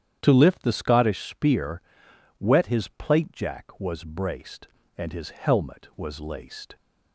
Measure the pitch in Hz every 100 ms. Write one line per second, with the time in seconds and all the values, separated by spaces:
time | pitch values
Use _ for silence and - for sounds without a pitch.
0 | _ _ - 131 165 - 123 - - 120
1 | 113 98 - - 147 110 73 87 _ _
2 | _ _ _ _ 104 147 - 117 - _
3 | - 156 156 - 85 64 - - 95 82
4 | 80 78 95 67 - - - _ _ -
5 | 85 87 78 - - 117 76 - - -
6 | 80 73 76 73 64 - - - _ _
7 | _